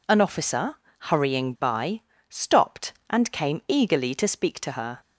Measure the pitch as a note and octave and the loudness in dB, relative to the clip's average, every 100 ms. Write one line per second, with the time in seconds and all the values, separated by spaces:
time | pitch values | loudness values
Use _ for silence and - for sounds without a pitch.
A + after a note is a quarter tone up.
0 | - G#3+ F#3+ - - B2+ G#3+ - _ _ | 4 4 4 0 -4 -2 -4 -8 _ _
1 | - D#3 C#3 C3 C3 B2 C3 A2+ C#3+ A3+ | 0 2 2 0 -2 -2 -2 -2 -4 -8
2 | _ _ _ - - C4 - - - _ | _ _ _ -12 4 4 4 -4 -14 _
3 | _ A#3 A#3 - D3 D#3+ - C#4+ A3+ D3 | _ 0 0 0 -2 -2 -2 0 2 2
4 | B2+ C#3 G#3 - F3 - - B2+ A2+ B2 | 0 -2 -2 -2 -4 -4 -10 -8 -8 -10
5 | _ | _